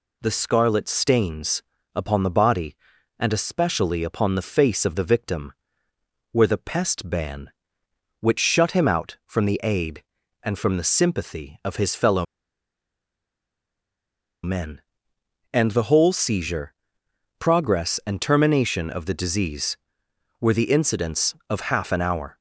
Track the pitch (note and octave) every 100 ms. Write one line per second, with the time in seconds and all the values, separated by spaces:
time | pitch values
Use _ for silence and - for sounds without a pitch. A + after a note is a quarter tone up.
0 | _ _ A2+ - - A#2 A#2 G#2+ - -
1 | - B2+ F#2 D#2 D2+ - _ _ _ F#2
2 | F#2 G#2 F#2+ F2 A2 G#2 D#2 _ _ _
3 | _ _ A2+ G#2 - - E3+ - F#2 E2+
4 | E2 - G#2 F#2+ - - C#3 G2 F#2+ E2
5 | F2 A#2 - E2+ C#2+ _ _ _ _ _
6 | _ _ _ A#2 G#2+ G#2+ - E3 F3+ -
7 | F2+ F2 D2+ C#2+ C2+ _ _ _ _ _
8 | _ _ A2 - - - E3+ F#3 C#3+ E2
9 | D#2+ - _ A2+ G#2 G2+ A2 G2 D#2+ D2
10 | _ _ _ _ - G2 G#2+ F#2 E2+ -
11 | F3 E3+ - E2 C#2+ D2+ G2 - G2 -
12 | A#2 F#2+ F2 _ _ _ _ _ _ _
13 | _ _ _ _ _ _ _ _ _ _
14 | _ _ _ _ F2 F#2 D#2 D#2 _ _
15 | _ _ _ _ _ B2 A2+ A2 A2 D3+
16 | E3+ F#3+ - G2+ D#2+ E2+ C#2+ _ _ _
17 | _ _ _ _ E3 E3+ C3+ F2+ - -
18 | - G2 - D3 D3+ D3 A#2+ - D#2+ F2+
19 | D#2+ F2 F2+ F#2 F2 D2 - - _ _
20 | _ _ _ _ A2+ A2 G#2 D3 D#3 G2
21 | E2 D#2+ - - _ G#2+ - A#2+ - F2+
22 | F2 F2 C#2 _